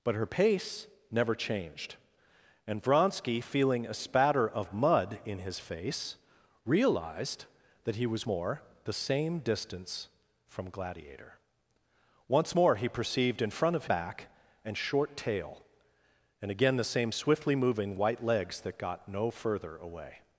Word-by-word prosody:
But 120 - +1
her 110 +1 0
pace 205 - +2 0.2
never 115 0 +2
changed, 100 -10 -5 0.7
and 105 0 -5
Vronsky, 145 -4 +3
feeling 130 -3 +2
a 110 - -7
spatter 135 +2 +4
of - - -6
mud - - +3
in 100 -3 -6
his 90 -1 -6
face, - - -5 0.5
realized - - +1 0.4
that 115 -2 -3
he 120 +1 0
was 110 -1 -3
more 85 - -2 0.2
the - - -4
same 155 +5 0
distance 110 - -3 0.4
from 95 - -9
Gladiator. 90 -4 -11 0.9
Once 165 +3 +3
more 175 0 +7
he 125 - -1
perceived 120 0 0
in 110 -2 +1
front 165 +8 +2
of 160 - -3
back 85 0 -2 0.4
and 110 -1 -6
short 145 0 0
tail, - - -4 0.8
and 100 - -6
again 130 +6 +4
the 115 - +1
same 115 -2 +1
swiftly 150 +3 +3
moving 110 -7 +1
white 115 +4 +1
legs 115 -1 0
that - - -8
got 90 +2 -6
no 105 +4 -1
further 105 -9 -4
away. 85 -1 -13
115 Hz, 145 wpm, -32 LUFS, 100-140 Hz, 0.9 s, more